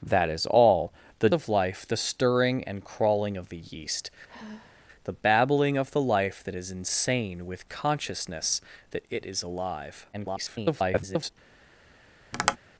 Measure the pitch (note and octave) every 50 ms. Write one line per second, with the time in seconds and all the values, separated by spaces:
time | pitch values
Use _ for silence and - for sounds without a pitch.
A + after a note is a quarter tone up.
0 | - - G#2 F#2 E2+ D#2+ D#2 E2 - - - A#2+ A#2+ A2 F#2+ E2+ D#2 - - -
1 | - - - _ - A2 E3+ D#3 - - G#2+ G2+ F#2 F#2 F#2+ - - - A2+ A2
2 | - - - - C3+ B2 B2 B2 B2 B2+ B2+ C3 - - G2+ G2 F2+ - - -
3 | A2+ G#2+ G#2+ G#2 G#2 G#2 G2 F#2 F2 - - E2+ E2 - - D#2+ D#2 - - -
4 | - - _ - - - - - A3+ G#3+ G#3+ G#3+ - - - - - - - _
5 | _ - F#2+ - - G#2+ A2 A2 B2+ C3+ C#3+ C#3+ C#3+ C#3+ C#3+ C3+ C3+ - - D3+
6 | C#3 B2 A2 G2 G2 G2 - - - - F#2 F2+ F#2 F#2 F#2 F#2 F#2 - - -
7 | - - B2+ B2 A2+ F#2+ F2+ F2 F2 F2+ F#2 - - _ - - - D3 D3+ D3
8 | - - F#2+ - - - F2 D#2 - - - - - - - - - _ - F2
9 | _ _ G#2 - - - G2 - - F2 F2 F2+ F#2 F#2 E2 D2+ C#2+ D2+ - -
10 | - - - G#2 G#2 G2 F#2+ G2 - - - A#2+ G#2+ B2+ D3+ - F#2+ F#2 F#2+ F#2
11 | F#2+ G2 - E3 - - _ - - - - - - - - - - - - -
12 | - - - - - - - - - - - - - - -